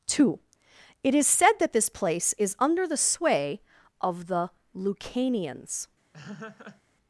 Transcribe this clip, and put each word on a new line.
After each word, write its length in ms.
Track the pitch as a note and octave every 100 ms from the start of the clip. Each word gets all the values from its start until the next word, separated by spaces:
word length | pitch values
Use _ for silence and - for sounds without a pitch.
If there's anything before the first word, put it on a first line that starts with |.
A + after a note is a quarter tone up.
| -
Two 320 | - B3 D3 _ _ _ - - _
It 120 | C4+
is 120 | C#4+ C4+
said 260 | - F4+ A4
that 140 | -
this 160 | A3+ -
place 440 | - F3+ E3+ - -
is 160 | G3+ -
under 300 | C#4 E4+ F4+
the 100 | D4
sway 640 | - - E4 E3+ C#3+ G#3 _ _ _ _
of 280 | F#3 F3 F3
the 220 | F3+ F3 _ _
Lucanians. 1160 | F#3 G3 G3+ - B3 C4 A#3 D#3 B2+ - - - _ _ D#3 C#3+ G3+ G#3+ - A#3 - _ _